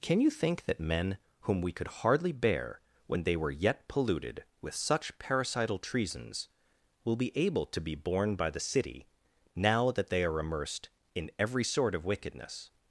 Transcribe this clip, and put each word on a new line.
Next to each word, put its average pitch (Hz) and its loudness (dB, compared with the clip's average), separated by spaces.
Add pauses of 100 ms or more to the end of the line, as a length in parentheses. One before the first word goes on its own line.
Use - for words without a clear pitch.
Can 175 4
you 285 6
think 170 0
that - 0
men 82 0 (220)
whom 95 0
we 87 0
could - -6
hardly 156 2
bear 90 0 (240)
when 90 0
they 85 4
were 78 0
yet 82 0
polluted 80 0 (160)
with - -8
such - -2
parricidal 120 0
treasons; - -4 (560)
will 113 2
be 120 -2
able 151 0
to - -6
be 78 -4
borne 95 0
by 82 0
the 78 -6
city 64 -2 (500)
now 110 4
that 104 -2
they 90 2
are 80 2
immersed 78 -4 (240)
in 80 -4
every 117 0
sort 113 2
of 82 -2
wickedness? - -6 (180)